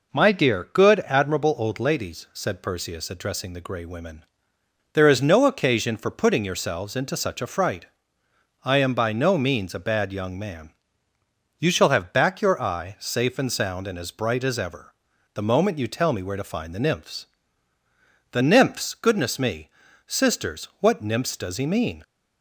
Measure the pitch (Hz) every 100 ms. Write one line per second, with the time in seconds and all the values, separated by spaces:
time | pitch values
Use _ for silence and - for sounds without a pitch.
0 | _ 135 196 196 139 95 - - 196 214
1 | - 135 139 151 156 147 110 107 127 156
2 | 92 80 - - 117 95 - 90 - 82
3 | - 90 104 92 98 87 85 92 85 87
4 | 82 80 _ _ _ _ _ _ _ -
5 | 151 123 139 208 277 - 139 117 120 110
6 | - - 226 160 98 90 104 85 101 127
7 | 135 165 95 - 123 - 175 92 - _
8 | _ _ _ _ _ _ 127 139 131 123
9 | 113 107 160 185 127 127 92 98 95 110
10 | 98 95 92 92 104 82 78 _ _ _
11 | _ _ _ _ _ _ 165 175 170 127
12 | 90 127 165 185 202 185 113 85 87 -
13 | - - 123 - 131 - 101 92 98 87
14 | 87 - 110 123 131 113 90 - - _
15 | _ _ _ - 104 127 202 156 117 -
16 | 170 110 92 98 - 85 80 90 151 98
17 | - - - _ _ _ _ _ _ _
18 | _ _ _ 127 131 233 - - - -
19 | 220 208 180 - 127 80 80 _ _ _
20 | _ - 262 - 90 73 - _ 202 233
21 | 104 113 127 - 92 90 139 214 208 80
22 | - _ _ _